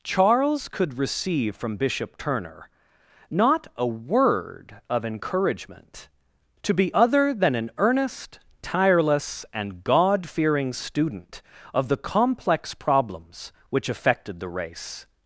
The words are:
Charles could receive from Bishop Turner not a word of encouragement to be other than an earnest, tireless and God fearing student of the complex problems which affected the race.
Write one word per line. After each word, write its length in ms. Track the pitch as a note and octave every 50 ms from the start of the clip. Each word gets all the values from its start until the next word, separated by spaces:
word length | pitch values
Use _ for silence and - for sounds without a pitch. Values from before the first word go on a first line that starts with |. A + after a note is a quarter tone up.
| _
Charles 640 | - - - F#3+ G#3 A#3 B3+ C#4 D4 D4+ C#4+ -
could 300 | - - - F#3 D3+ B2
receive 580 | B2 C#3 B2+ - - - F#3+ F3 D3 A#2 G#2+ G2+
from 220 | - - A2+ G#2+
Bishop 400 | F#2+ C3 B2+ - - A2+ - _
Turner 520 | - - D3+ C3+ A#2 F2+ E2 D#2+ E2 - _ _ _ _ _ _ _ _ _ _ _ - _
not 380 | - F3 A3 C4 D4+ E4 - - _
a 100 | - B2
word 920 | A#2+ A2+ A2+ A2+ C3 F#3+ B3+ C4+ A3+ A#2+ F#2+ E2+ F2+ F2+ F2+ - - - - _ -
of 160 | B2 A#2 A2
encouragement 1040 | A2+ A2 G#2+ - - - F#3 G3 E3+ A2+ F2 - - F#2 F2 - _ - - - _ _ _ _ _ _ _ _ _ _ _ -
to 100 | - F#3+
be 200 | D#3+ G3 F3+
other 420 | - F#3 A3+ A#3 C4 C#4+ C#4 C#4+ C4+
than 200 | G#3 F#3 D#3 B2+
an 160 | A#2 A2+ A#2 _
earnest, 600 | - F#3 A3+ B3+ C4+ C4+ B3+ - - - - - - _ _ _ _
tireless 840 | - - - F#3 F#3+ G3 F#3 E3+ D#3 D3+ D3 D3 - - - - - -
and 320 | - A2 G#2 G2+ F#2+ F2+ F#2
God 440 | - B2+ D#3 F3+ F#3+ G3+ G3+ F3
fearing 460 | D3+ - - D#3 D#3 D3+ C#3+ C3+ C3
student 680 | A#2+ - - - - C#3+ D#3 D#3+ G#2+ F2+ F2 _ - - _ _ - - - - -
of 140 | B2+ C3+ A#2
the 80 | C#3+
complex 760 | C3+ - - - G3+ A#3+ B3+ B3+ - - F#3+ E3 D3+ - -
problems 800 | - - - - C#3 C#3 B2+ G#2+ F#2 E2+ E2 E2+ - - - - _ _ _ _
which 200 | - C3+ - -
affected 500 | A#2+ - - C3+ B2 - _ - F#2 E2+
the 100 | F#2 F2+
race. 580 | E2+ F#2 F2 E2 E2+ - - - - - - _ _ _ _